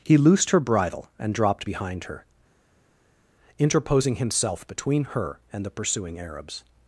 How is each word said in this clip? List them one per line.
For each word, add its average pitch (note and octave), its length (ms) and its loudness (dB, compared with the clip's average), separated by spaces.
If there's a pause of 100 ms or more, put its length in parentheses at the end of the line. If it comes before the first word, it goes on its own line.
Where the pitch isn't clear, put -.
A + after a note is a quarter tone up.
He D#3 140 6
loosed D#3 320 6
her F#3 100 4
bridle A2 500 0 (100)
and G#2+ 140 -4
dropped G2+ 340 0
behind F#2 400 -6
her, D2 220 -14 (1300)
interposing C#3 560 2
himself G#2+ 520 -2
between D3 380 -2
her F#2 340 -6 (140)
and G2+ 120 -6
the G2+ 60 -8
pursuing F#2 480 -6
Arabs. D2+ 440 -14 (240)